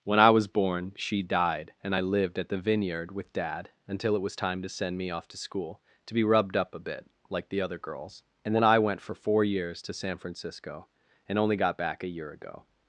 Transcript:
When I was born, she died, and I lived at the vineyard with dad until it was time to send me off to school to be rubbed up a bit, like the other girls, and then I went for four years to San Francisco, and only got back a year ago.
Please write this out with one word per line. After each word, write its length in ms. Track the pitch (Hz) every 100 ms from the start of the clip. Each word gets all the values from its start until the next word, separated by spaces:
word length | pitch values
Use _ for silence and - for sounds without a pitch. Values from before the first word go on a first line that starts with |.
When 140 | - 104
I 140 | 110
was 160 | 113 101
born, 460 | 107 95 87 90
she 260 | 95 - 104
died, 520 | 87 92 87 78 80 -
and 120 | 98
I 60 | 95
lived 380 | 92 101 92 92
at 100 | 87
the 100 | 98
vineyard 540 | 98 110 95 82 85
with 220 | 98 -
dad 360 | 101 82 78 92 _ -
until 300 | 98 110 104
it 60 |
was 120 | 95
time 280 | - 95 92
to 80 | 92
send 260 | - 92 90
me 140 | 92
off 180 | 85 -
to 100 | -
school 440 | - 98 82 - _ _ -
to 80 |
be 100 | 113
rubbed 320 | 110 110 98 98
up 180 | 92
a 60 | 85
bit, 260 | 87 71 - _ _
like 200 | 92 -
the 100 | 98
other 180 | 92 87
girls, 460 | - 71 73 - _ _ 107
and 100 | 110
then 80 |
I 140 | 110 113
went 240 | 107 95
for 120 | -
four 300 | - - 107
years 380 | 104 98 87 85
to 100 | -
San 220 | 87 95 87
Francisco, 680 | 90 87 85 - - 76 - _ _ _ -
and 100 | 101
only 200 | 107 101
got 180 | 95 85
back 260 | 82 78
a 60 | 92
year 240 | 85 76
ago. 320 | - - - _ _